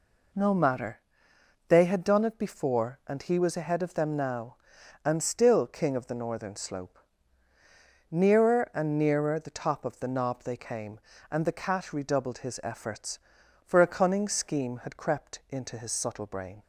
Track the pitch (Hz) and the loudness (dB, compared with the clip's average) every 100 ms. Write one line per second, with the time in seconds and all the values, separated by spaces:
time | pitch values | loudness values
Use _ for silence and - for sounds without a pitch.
0 | _ _ _ 196 202 190 147 127 110 - | _ _ _ -2 2 4 2 2 -6 -10
1 | _ _ _ _ _ _ _ 170 175 196 | _ _ _ _ _ _ _ 6 6 2
2 | 170 208 220 - 202 - 143 120 113 131 | 2 2 2 -2 -6 -2 0 0 0 -6
3 | - 139 - 175 175 175 156 175 180 - | -10 -8 -2 0 0 -2 -4 -2 -2 -2
4 | 151 147 131 123 117 - _ - - - | -2 0 -2 -4 -8 -16 _ -20 -20 -6
5 | 147 160 - - 240 208 120 - 156 127 | -2 -2 -2 4 6 6 2 -2 -2 -2
6 | 120 120 117 113 107 104 - 95 90 _ | -4 -6 -6 -6 -8 -10 -10 -10 -10 _
7 | _ _ _ _ _ _ _ - _ _ | _ _ _ _ _ _ _ -20 _ _
8 | _ 165 196 214 226 240 - - 156 151 | _ 2 4 6 6 4 0 -2 0 2
9 | 151 147 147 156 - - 160 139 123 - | 2 2 0 -2 -6 -6 -4 -2 -6 -6
10 | 127 131 123 123 - 123 - 117 107 107 | -4 -2 -2 -4 -8 -10 -8 -10 -10 -16
11 | _ - - 156 165 - - 185 - 151 | _ -20 -6 -2 -2 -2 -4 -4 -4 -8
12 | 135 139 127 117 127 - 107 - 110 104 | 0 0 0 -8 -8 -6 -8 -8 -10 -8
13 | - - _ _ _ _ _ 180 175 - | -12 -14 _ _ _ _ _ 4 4 4
14 | 185 196 208 - - 147 123 120 143 - | 0 2 -2 -4 -4 -4 -4 -8 -12 -8
15 | - 147 _ - _ 135 123 117 113 - | -4 -4 _ -20 _ -10 -8 -12 -8 -6
16 | 123 - 104 98 92 104 | -6 -6 -10 -8 -10 -14